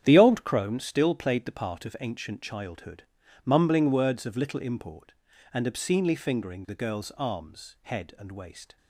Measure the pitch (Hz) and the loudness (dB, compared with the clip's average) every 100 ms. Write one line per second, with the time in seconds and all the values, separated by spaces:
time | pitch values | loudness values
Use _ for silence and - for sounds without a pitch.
0 | - 156 240 226 - 120 101 123 - 139 | 10 10 10 6 0 -2 -2 -6 -4 0
1 | 160 165 139 123 - - 98 87 113 - | 0 0 -2 -2 -4 -8 -8 -6 -10 -8
2 | 120 113 - 101 - 107 98 85 - 80 | -10 -8 -10 -12 -10 -10 -10 -12 -16 -18
3 | _ _ _ - - 147 170 160 151 135 | _ _ _ -10 2 4 4 4 4 4
4 | 131 127 120 113 139 - 123 120 82 78 | 0 -2 -6 -4 -4 -4 -6 -8 -10 -16
5 | - _ _ - - 123 123 - - 185 | -20 _ _ -20 -8 -4 -4 -4 0 2
6 | 180 160 - 120 95 90 95 101 113 107 | 2 0 -2 -2 -4 -12 -12 -6 -4 -4
7 | 101 - 135 92 78 - - _ - 113 | -8 -6 -6 -6 -10 -20 -20 _ -10 -8
8 | 85 - 98 98 90 - - - | -8 -14 -14 -12 -14 -18 -20 -20